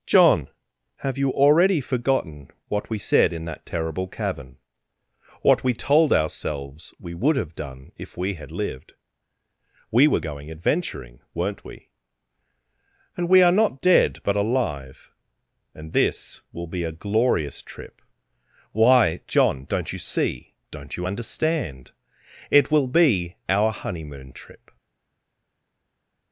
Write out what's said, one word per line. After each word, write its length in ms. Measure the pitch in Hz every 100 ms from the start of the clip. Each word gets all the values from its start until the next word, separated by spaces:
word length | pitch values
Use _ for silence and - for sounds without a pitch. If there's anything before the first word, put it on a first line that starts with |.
"John, 440 | - 185 170 95 67 _ _ _ _ _
have 200 | 139 127
you 120 | 139
already 500 | - 139 156 190 175
forgotten 680 | - 123 127 135 82 73 67 _ _
what 220 | 104 -
we 80 | 107
said 360 | - 139 92
in 120 | 82 82
that 200 | - -
terrible 420 | 85 80 80 92
cavern 500 | - 104 73 65 64 _ _ _ _ _ _ _ -
what 220 | - 127
we 100 | 131
told 380 | 120 - 147 156
ourselves 800 | 90 78 - 82 73 69 73 - _
we 140 | 90
would 220 | 85 127 143
have 200 | 80 -
done 360 | 71 65 69 -
if 220 | - -
we 160 | 95
had 180 | 82 73
lived? 420 | 85 101 65 - _ _ _ _ _ _ _ _ _ _
We 140 | 113 147
were 140 | 98
going 340 | 78 71 76
adventuring, 720 | 80 117 165 - 73 60 62 _
weren't 300 | 82 92 104
we? 280 | - 57 _ _ _ _ _ _ _ _ _ _ _ _ _
And 140 | - 175
we 140 | 185
are 80 | 180
not 300 | 185 220 131
dead 380 | 180 165 78 67
but 140 | - 101
alive. 720 | 107 131 101 71 65 62 - _ _ _ _ _ _
And 180 | 80 80
this 480 | 123 104 - - - _
will 160 | 85 85
be 160 | 90
a 80 | 82
glorious 680 | 80 101 107 127 98 71 -
trip! 400 | - - 65 _ _ _ _ _ _ _ _
Why, 500 | 110 113 127 92 85 -
John, 380 | 143 123 69
don't 280 | 69 92 82
you 60 | 92
see, 560 | - - 127 64 - _ _
don't 260 | 73 71 87
you 80 |
understand? 880 | 90 101 - - 156 165 87 65 64 _ _ _ _ - -
It 200 | 143 139
will 160 | 151 131
be 480 | 151 165 95 85 _ -
our 240 | 98 110
honeymoon 580 | 110 117 87 76 71 65
trip!" 380 | - - - _ _ _ _ _ _ _ _ _ _ _ _ _ _ _ _ _